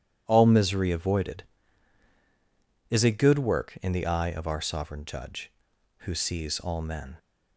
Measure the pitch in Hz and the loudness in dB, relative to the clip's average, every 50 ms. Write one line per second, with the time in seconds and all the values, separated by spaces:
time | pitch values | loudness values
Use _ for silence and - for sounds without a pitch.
0 | _ _ _ _ _ - 110 113 117 113 113 110 101 92 98 95 95 90 85 82 | _ _ _ _ _ 4 6 8 8 8 8 6 4 2 0 0 0 0 -2 -2
1 | - 95 98 101 90 - 76 - - _ _ _ _ _ _ _ _ _ _ _ | 0 0 0 0 -2 -4 -8 -14 -16 _ _ _ _ _ _ _ _ _ _ _
2 | _ _ _ _ _ _ _ _ _ _ _ _ _ _ _ _ _ _ 120 110 | _ _ _ _ _ _ _ _ _ _ _ _ _ _ _ _ _ _ 0 2
3 | 113 120 107 107 139 139 147 143 135 113 90 67 - - - - - 92 90 90 | 2 2 2 4 4 4 4 4 2 0 0 0 -2 -6 -12 -6 -4 -2 -2 -2
4 | - 85 85 85 85 87 82 82 78 80 78 78 - - - 78 73 - 76 73 | 0 -2 -2 0 -2 -2 -4 -4 -4 -4 -4 -4 -6 -6 -6 -6 -8 -8 -10 -12
5 | 73 - - 65 64 65 - - - - _ _ _ _ _ _ _ _ _ _ | -12 -10 -12 -12 -12 -12 -14 -16 -16 -16 _ _ _ _ _ _ _ _ _ _
6 | - 95 85 - - - 90 85 78 76 - - - 90 85 80 80 80 80 76 | -8 -8 -6 -6 -4 -6 -6 -6 -6 -6 -6 -6 -6 -6 -6 -6 -6 -6 -8 -8
7 | 69 65 76 - _ _ _ _ _ _ _ | -10 -12 -16 -20 _ _ _ _ _ _ _